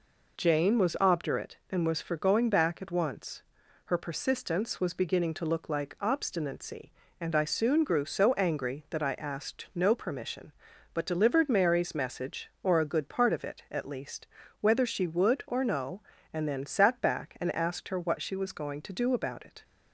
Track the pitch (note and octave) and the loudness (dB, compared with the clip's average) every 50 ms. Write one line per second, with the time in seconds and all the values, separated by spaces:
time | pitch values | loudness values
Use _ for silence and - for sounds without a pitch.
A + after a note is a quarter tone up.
0 | _ _ _ _ _ _ _ - - E3+ D#3+ D#3 E3 G3 A#3+ A#3 F#3+ E3+ - - | _ _ _ _ _ _ _ 0 2 4 4 4 4 4 4 4 2 2 2 2
1 | - F#3+ F3 E3+ - E3 C3+ A2+ - - - _ _ _ F#3+ F3+ E3 D#3+ D#3+ - | 4 4 4 2 2 -2 -2 -2 -2 -6 -14 _ _ _ -2 0 0 0 0 -2
2 | - - E3+ D#3 - F#3+ G3 A3+ B3 A#3 G#3 F3 D#3+ E3 E3+ - F#3 - F3 F3+ | -2 -4 -4 0 2 2 4 4 2 2 4 2 2 2 -2 -6 -8 -4 0 0
3 | E3 D3 - - - - - - _ _ _ _ _ _ _ _ _ - F3+ F3 | 0 0 -2 -6 -10 -14 -14 -14 _ _ _ _ _ _ _ _ _ -2 -2 -2
4 | - E3+ D#3 - - C4 C4 - - - E3 F#3 A#3 - - - F#3 F3+ - - | -2 -6 -6 -4 0 -2 -2 -2 -2 -2 -2 -2 0 -2 -2 -2 -2 -2 0 -2
5 | F#3 D#3 F#3 F3+ F3 E3 D#3 - E3+ D#3 E3 D#3+ - - D3+ C#3+ D3 C#3+ - _ | 0 2 2 2 2 0 -2 -2 0 0 0 -2 0 -4 -2 -2 -2 -6 -8 _
6 | G3+ G#3 C4 D4 - - - E3+ D3+ C#3 C3 C#3+ - - - - - - _ _ | -2 -2 -2 -2 -4 -6 -4 -2 -2 -4 -4 -8 -10 -10 -10 -12 -12 -16 _ _
7 | _ _ _ _ E3+ E3 D#3+ D3+ D3+ - - - A3 A#3+ C#4+ D#4+ D#4 - F3 D3+ | _ _ _ _ -4 0 0 0 0 0 -2 0 2 2 4 2 2 2 2 0
8 | C#3+ - - - G3 A#3 C4 - G3 F3 D#3+ C#3+ B2+ B2 C3+ D3+ - _ - D3+ | 0 -2 2 4 4 4 4 2 2 0 0 0 -2 -4 -6 -6 -10 _ -4 -2
9 | D#3 C#3 C3 - - D3 C#3 C3+ - - - - - - _ F3 F3 G3 A#3+ - | -2 -2 -2 -4 -6 -6 -6 -6 -8 -10 -12 -12 -18 -10 _ 0 2 2 2 0
10 | - F#3 C#3+ C3 A2 - - - - D#3 _ _ - - - - - _ _ E3+ | -2 -6 -6 -6 -8 -8 -10 -12 -14 -20 _ _ -20 -20 -20 -20 -20 _ _ -4
11 | E3 - F3 F3 G#3 A#3+ B3+ E4 D#4 C#4+ A#3+ G3 F#3 F3 E3+ F3 F3 - - D3+ | -2 -2 2 4 4 4 6 4 4 4 4 4 4 4 4 2 0 0 -2 -2
12 | C3 B2 - - B2+ D3 - - - - _ _ - G3 F3 D#3+ D#3 D3 E3+ D#3+ | -2 -2 -2 -6 -6 -6 -6 -10 -14 -14 _ _ 2 4 4 4 4 2 0 -2
13 | C#3+ _ - - A#3+ A3+ F3 - - - - - - _ - C#3+ - C3 C#3+ C3 | -2 _ 0 2 4 4 2 0 -2 -8 -10 -12 -14 _ -6 -6 -4 -4 -8 -8
14 | B2 - - - - _ _ - - - _ _ - G#3 A#3 A#3+ B3+ - - - | -8 -10 -14 -16 -16 _ _ -20 -20 -20 _ _ 2 2 4 4 2 0 0 -2
15 | F#3 E3 D#3+ F3 F#3 A3 C4+ - - - A#3+ B3+ C4+ A#3+ E3 C#3 B2+ C3 E3+ G#3 | -2 0 2 2 2 2 2 0 -2 -4 -2 0 0 0 0 0 -2 -4 -8 -10
16 | _ - - - _ _ - D#3 D#3 D3+ C#3 C3 C#3 - - - G3 A3+ B3+ _ | _ -20 -20 -20 _ _ -4 -2 -2 0 -2 -4 -4 -4 2 4 4 4 4 _
17 | - D3+ B2+ C#3 D3+ - - - F3 F3 - - E3 E3+ E3+ - _ - F#3+ F3+ | 0 0 0 0 -6 -12 -8 -4 -4 -2 0 0 -2 -2 -2 -6 _ -4 -4 -2
18 | E3+ F3 - - - - G3 F#3+ G3 F#3 - - D3+ D3 C#3+ D3 - - F#3 - | 0 0 -2 -2 -2 -6 -4 -4 -4 -6 -6 -8 -6 -6 -6 -8 -8 -8 -4 -2
19 | A#3+ B3+ C4 - - C3 B2 - - - _ - - _ _ _ _ _ | 0 0 0 0 -2 -4 -6 -8 -14 -16 _ -20 -20 _ _ _ _ _